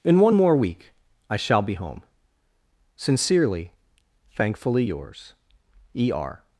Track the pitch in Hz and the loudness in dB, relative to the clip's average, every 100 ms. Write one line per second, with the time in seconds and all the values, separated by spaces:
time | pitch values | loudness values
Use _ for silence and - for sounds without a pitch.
0 | 165 180 214 208 185 147 98 85 - _ | 4 4 4 4 4 2 0 -4 -20 _
1 | _ _ _ 104 - 110 101 90 87 58 | _ _ _ -6 0 0 0 -8 -10 -14
2 | _ _ _ _ _ _ _ _ _ _ | _ _ _ _ _ _ _ _ _ _
3 | - 131 - 180 135 87 87 _ _ _ | -2 0 2 2 2 -2 -10 _ _ _
4 | _ _ _ - 107 104 127 123 117 73 | _ _ _ -4 -4 -2 -2 -2 -2 -6
5 | 64 - - _ _ _ _ _ _ - | -12 -20 -20 _ _ _ _ _ _ -4
6 | 120 76 69 - _ | -4 -4 -8 -14 _